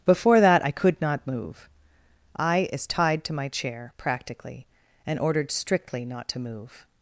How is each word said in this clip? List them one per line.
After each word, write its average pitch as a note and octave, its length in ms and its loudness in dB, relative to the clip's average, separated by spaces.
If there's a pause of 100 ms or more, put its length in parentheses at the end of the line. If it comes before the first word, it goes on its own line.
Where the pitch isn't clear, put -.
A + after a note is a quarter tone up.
Before A3+ 340 6
that F3+ 260 6
I C#3+ 80 -2
could - 280 2
not D3 260 -2
move. A2+ 420 -8 (680)
I E3+ 360 0
is - 140 -6
tied D#3+ 380 0
to - 80 -8
my C#3 160 -6
chair, A#2+ 500 -8
practically, B2 680 -8 (400)
and D#3 120 -4
ordered D3+ 320 -2
strictly - 540 -4
not B2 260 -10
to - 120 -8
move." A#2 480 -12 (140)